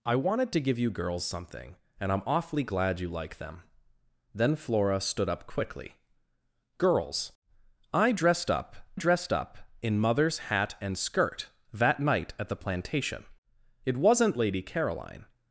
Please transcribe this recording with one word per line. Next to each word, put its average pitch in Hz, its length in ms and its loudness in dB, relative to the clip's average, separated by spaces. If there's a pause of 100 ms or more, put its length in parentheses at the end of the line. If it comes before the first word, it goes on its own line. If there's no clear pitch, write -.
"I 120 100 2
wanted 208 380 2
to 170 60 2
give 131 200 0
you 120 100 2
girls 87 360 -2
something, 64 520 -10 (220)
and 98 120 0
I'm 98 140 2
awfully 147 380 0
glad 92 360 0
you 90 100 -4
like 80 280 -6
them." 80 260 -12 (720)
Then 120 220 2
Flora 101 460 2
stood 95 280 -2
up - 180 -4
quickly. - 480 -6 (800)
"Girls! 107 560 2 (600)
I 208 180 4
dressed 175 380 2
up - 260 -2 (200)
dressed 175 380 2
up - 260 -2 (240)
in 107 180 2
Mother's 123 380 2 (120)
hat 104 300 0
and 95 180 -4
skirt, - 520 -2 (220)
that 120 280 2
night 127 380 0
at 110 100 -6
the - 80 -2
plantation. - 680 -4 (580)
It 123 120 0
wasn't 214 400 4
Lady 101 260 0
Caroline." 80 640 -6 (240)